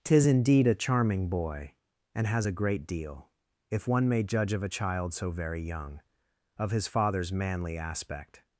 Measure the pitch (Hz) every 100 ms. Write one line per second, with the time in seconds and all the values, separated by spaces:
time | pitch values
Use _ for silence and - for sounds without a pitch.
0 | - 156 147 127 123 139 123 104 - 123
1 | 113 95 92 90 80 73 71 _ _ _
2 | _ 117 107 113 104 90 101 98 73 85
3 | 76 71 - _ _ _ _ 107 - 123
4 | 127 117 104 113 101 104 98 - 98 92
5 | 90 - 92 85 82 82 82 82 73 76
6 | _ _ _ _ _ - 107 110 - 117
7 | 104 98 87 95 95 90 85 82 80 80
8 | - 73 71 - _